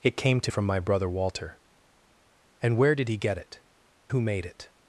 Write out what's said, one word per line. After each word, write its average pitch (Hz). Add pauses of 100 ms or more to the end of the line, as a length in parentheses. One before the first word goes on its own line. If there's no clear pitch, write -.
"It -
came 127
to -
from 104
my 98
brother 92
Walter." 92 (1000)
"And 117
where 143
did 131
he 110
get 104
it? - (460)
Who 131
made 101
it? - (180)